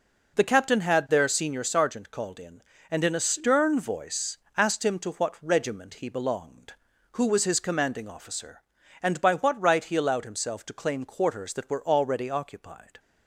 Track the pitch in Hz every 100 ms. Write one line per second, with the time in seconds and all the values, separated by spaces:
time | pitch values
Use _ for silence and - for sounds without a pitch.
0 | _ _ _ - 202 262 262 233 175 165
1 | 139 147 139 - 156 131 123 170 151 113
2 | 98 - 101 92 85 85 _ _ _ 160
3 | 170 170 - - 240 269 311 285 139 87
4 | 73 - - - _ - 208 - 214 185
5 | 180 170 165 - 151 170 131 101 95 -
6 | 127 127 127 107 80 62 - - _ _
7 | _ - 240 208 185 170 - 165 139 120
8 | 107 85 - - 78 - _ _ _ -
9 | 185 156 185 180 277 254 180 165 - 165
10 | 143 127 117 104 123 110 - - 160 139
11 | 127 - 185 107 95 - - 139 - 147
12 | 131 127 127 139 143 - 92 82 - -
13 | _ _